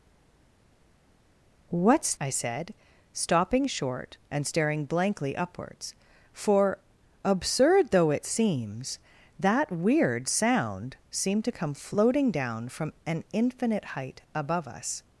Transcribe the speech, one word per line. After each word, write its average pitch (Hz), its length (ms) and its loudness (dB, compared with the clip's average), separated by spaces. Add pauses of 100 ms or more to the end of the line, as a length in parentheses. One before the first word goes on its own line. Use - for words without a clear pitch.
(1700)
"What's?" 190 480 4
I 139 100 -4
said, 127 440 -4 (400)
stopping 196 520 2
short - 520 -6 (120)
and 143 160 -2
staring 151 380 0
blankly 170 540 -2
upwards, - 580 -10 (380)
for, 196 460 2 (440)
absurd 269 680 4
though 165 200 6
it - 140 -2
seems, 127 760 -2 (400)
that 202 320 2
weird 170 560 2
sound 127 680 -2 (120)
seemed 202 360 -2
to 247 60 -2
come 147 220 -6
floating 247 560 2
down 123 380 -4
from 165 240 -8 (140)
an 165 260 -4
infinite 226 640 -2
height 135 260 -10 (140)
above 156 320 -4
us. - 360 -10 (160)